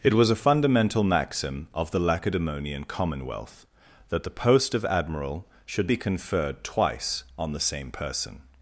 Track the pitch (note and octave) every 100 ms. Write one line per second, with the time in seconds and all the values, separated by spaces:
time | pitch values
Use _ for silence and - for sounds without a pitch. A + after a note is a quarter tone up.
0 | C#3 A2 A2+ A2 C#3+ D3 C#3+ B2 G#2+ A2+
1 | G2 E2+ C#2 - C#2+ C2+ D#2 - E2 F#2
2 | F2 E2 G#2 F#2 E2 D2 D2 C#2+ C#2+ -
3 | F2+ C#2 B1+ G#1 G#1+ - - _ - -
4 | - - - - A#2+ C3 - A#2 G#2 F2+
5 | D#2+ D#2 C#2 D#2 - - - - F#2 A#2+
6 | G#2 F#2 - F#2 C#2+ C2+ - - F2 B1
7 | - - - - E2 D2 - D2 C2 -
8 | C#2+ B1+ A1 - - -